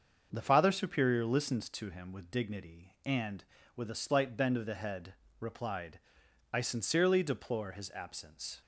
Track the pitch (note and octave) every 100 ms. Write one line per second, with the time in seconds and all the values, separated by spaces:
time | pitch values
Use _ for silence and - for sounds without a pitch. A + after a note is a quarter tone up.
0 | _ _ _ A2+ - C#3 F#3 F#3 - -
1 | B2+ A#2+ A2+ C3+ D3 A#2+ - - G#2 E2
2 | F2+ F#2+ E2+ B2 G#2+ G2+ E2+ E2 F#2 _
3 | C3+ C3+ G#2+ F#2+ - - - - A2+ A2
4 | - C#3 C3 A2+ C3 B2 A2 G2 G#2 F#2+
5 | F2+ - _ _ A2+ - A#2 F#2+ E2+ E2+
6 | _ _ _ _ _ A#2+ B2 A#2 - D#3+
7 | F#3 F#3 D3+ A#2 - A2+ G2+ F#2 G2 G2+
8 | F2+ - D#2 D#2+ - -